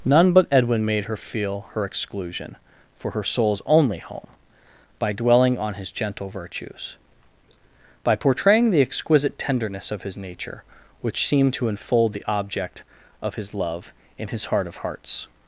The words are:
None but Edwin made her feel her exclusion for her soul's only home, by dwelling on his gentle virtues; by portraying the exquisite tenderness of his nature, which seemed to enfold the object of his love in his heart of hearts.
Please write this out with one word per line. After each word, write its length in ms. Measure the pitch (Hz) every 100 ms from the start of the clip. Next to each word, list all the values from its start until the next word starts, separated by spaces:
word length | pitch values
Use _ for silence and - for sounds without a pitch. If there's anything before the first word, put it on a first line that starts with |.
None 280 | 135 147 185
but 160 | 175 175
Edwin 340 | 139 120 113
made 200 | 107 107
her 120 | 101 110
feel 480 | - 110 101 101 -
her 120 | 110
exclusion 720 | 98 - - 101 87 90 - - _ _ _ _
for 140 | 110
her 120 | 107
soul's 380 | 101 - 107 101
only 340 | - 156 135 85
home, 280 | - - - _ _ _ _ _ _ _
by 140 | 107
dwelling 440 | 104 120 123 127 120
on 180 | 104
his 160 | 98 95
gentle 380 | - 107 - 98
virtues; 680 | 98 87 - - - - - _ _ _ _ _ _ _ _ _ _
by 120 | 120
portraying 560 | 107 139 127 196 220 240
the 100 | 170
exquisite 580 | 131 - - 151 135 -
tenderness 520 | - 127 110 98 -
of 120 | 104
his 140 | 101 95
nature, 460 | 95 90 - - _ - - _
which 260 | 90 - -
seemed 260 | 143 135
to 160 | 127 117
enfold 440 | 104 - 120 113
the 100 | 101 -
object 560 | 104 101 101 90 - - _ _ _
of 120 | 104
his 200 | - 98
love 380 | 101 85 85 - _ _ -
in 100 | 107
his 160 | 113
heart 220 | - 107 90
of 100 | -
hearts. 500 | 90 78 - - - _